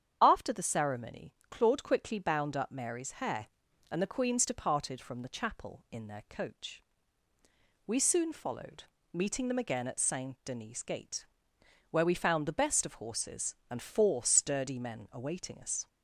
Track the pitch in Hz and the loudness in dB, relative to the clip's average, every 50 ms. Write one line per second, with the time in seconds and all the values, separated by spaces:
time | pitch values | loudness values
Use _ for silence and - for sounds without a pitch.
0 | _ _ _ _ 220 269 359 381 - - 226 - 175 - - 170 147 143 131 120 | _ _ _ _ 8 8 8 8 4 -4 -2 -2 -2 0 2 2 2 2 0 -2
1 | 113 - - - - - _ _ _ _ - - 240 220 269 - - - 277 - | -4 -8 -10 -12 -16 -16 _ _ _ _ 0 4 6 6 6 4 2 2 2 2
2 | - - 226 208 185 175 156 151 147 147 143 143 131 - 131 135 120 117 117 120 | 2 -4 -6 -2 0 2 2 2 0 0 0 -2 -2 -2 -4 -6 -4 -4 -6 -6
3 | 131 - - - 262 226 147 107 107 - _ _ _ _ _ _ _ _ - 165 | -8 -10 -8 -4 -4 -2 -2 -4 -6 -10 _ _ _ _ _ _ _ _ 0 0
4 | 190 - - - 254 247 240 240 - - 240 - - 170 151 147 - - 131 127 | 0 0 0 0 0 2 2 2 0 0 -2 -2 2 2 2 2 0 -4 -8 -10
5 | - - 127 123 120 131 - - - 220 - - - 101 90 - _ _ - 113 | -8 -10 -10 -8 -8 -10 -6 -4 -4 -4 -4 -8 -12 -14 -14 -14 _ _ -10 -10
6 | - 208 208 208 - _ - - 185 120 - _ - - - - _ _ _ _ | -8 -8 -10 -12 -12 _ -6 -6 -6 -6 -6 _ -12 -12 -12 -14 _ _ _ _
7 | _ _ _ _ _ _ _ _ _ _ _ _ _ _ _ _ _ - 220 277 | _ _ _ _ _ _ _ _ _ _ _ _ _ _ _ _ _ -2 0 2
8 | - - - 349 330 330 302 - - 147 113 - - - 147 - - _ _ _ | 2 4 4 4 2 0 -4 -6 -6 -6 -6 -6 -10 -14 -14 -18 -20 _ _ _
9 | _ _ - 170 190 208 - - 254 247 254 254 240 - 131 123 123 127 - - | _ _ -2 0 0 0 0 -2 -2 0 0 -2 0 0 -2 -2 0 -4 -2 0
10 | - - 160 135 131 135 127 _ _ - 127 120 110 110 120 - - - 170 113 | 0 0 0 -2 -6 -6 -10 _ _ -8 -8 -6 -8 -8 -10 -10 -6 -4 -6 -6
11 | 113 _ - - - _ _ _ _ _ _ _ _ - _ _ _ _ - 160 | -6 _ -10 -10 -10 _ _ _ _ _ _ _ _ -20 _ _ _ _ 2 2
12 | 165 175 175 - - 180 165 156 147 156 156 - 277 302 - - - 165 - - | 4 4 2 2 2 2 2 2 0 0 2 2 2 2 2 0 0 -2 -8 -10
13 | 110 117 110 - - - - - - - - _ _ _ 123 120 - - - - | -10 -6 -6 -6 -6 -6 -6 -6 -8 -8 -8 _ _ _ -8 -8 -8 -2 2 4
14 | 214 202 151 120 - - - - - 151 143 139 135 139 135 123 123 120 110 113 | 4 6 4 2 2 4 4 4 4 4 0 0 0 -2 -4 -4 -6 -6 -8 -10
15 | 104 - - 123 120 143 175 185 - - - - - - - - - _ _ _ | -14 -12 -12 -8 -6 -6 -6 -6 -8 -12 -14 -10 -6 -4 -4 -4 -4 _ _ _